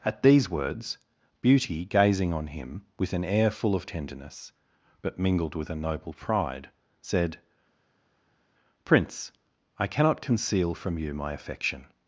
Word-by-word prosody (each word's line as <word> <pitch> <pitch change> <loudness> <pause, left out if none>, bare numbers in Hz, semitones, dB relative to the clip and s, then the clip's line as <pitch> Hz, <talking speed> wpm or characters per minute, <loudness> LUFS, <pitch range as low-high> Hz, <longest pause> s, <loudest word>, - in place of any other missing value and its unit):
At 110 0 -3
these 135 0 +8
words, 70 -1 -4 0.4
Beauty, 125 -10 +4
gazing 100 -2 +4
on 80 -1 -4
him 75 +5 -10 0.2
with 95 0 -2
an 90 0 -1
air 110 +4 +4
full 105 -1 0
of 90 - -4
tenderness, 70 -3 -10 0.5
but - - -5
mingled 90 -4 0
with 80 +1 -5
a - - -5
noble 80 0 -5
pride, 65 +1 -3 0.3
said, 85 -3 -1 1.5
"Prince, - - +3 0.5
I 105 - +1
cannot 150 +9 +3
conceal 105 - +1
from 85 -2 -5
you 75 -2 -5
my 75 0 -5
affection. 65 -2 -5
90 Hz, 140 wpm, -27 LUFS, 75-105 Hz, 1.5 s, these